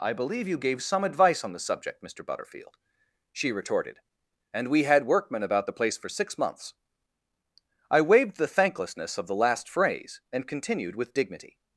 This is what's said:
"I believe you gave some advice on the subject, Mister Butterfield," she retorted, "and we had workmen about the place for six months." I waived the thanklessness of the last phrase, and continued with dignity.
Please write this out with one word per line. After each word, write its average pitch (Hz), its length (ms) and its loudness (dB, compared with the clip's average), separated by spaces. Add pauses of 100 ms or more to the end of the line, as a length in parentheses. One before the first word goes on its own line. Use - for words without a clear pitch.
"I 110 100 0
believe 170 340 -4
you 180 100 -2
gave 131 240 -2
some 190 220 -2
advice 156 400 4
on 101 80 -8
the 87 80 -12
subject, - 420 -6
Mister 82 220 -14
Butterfield," - 520 -10 (560)
she 139 200 -4
retorted, 98 480 -2 (520)
"and 120 160 -4
we 151 140 4
had 143 240 6
workmen 117 380 0
about 101 240 2
the 98 100 -6
place 113 220 0
for 101 100 -14
six - 300 -6
months." - 360 -4 (1160)
I 147 100 6
waived 202 380 6
the 156 100 0
thanklessness - 680 -2
of 90 100 -6
the 98 80 -2
last 117 320 0
phrase, 151 540 -2 (100)
and 127 160 -4
continued 131 480 -6
with 117 200 -6
dignity. 92 440 -4 (180)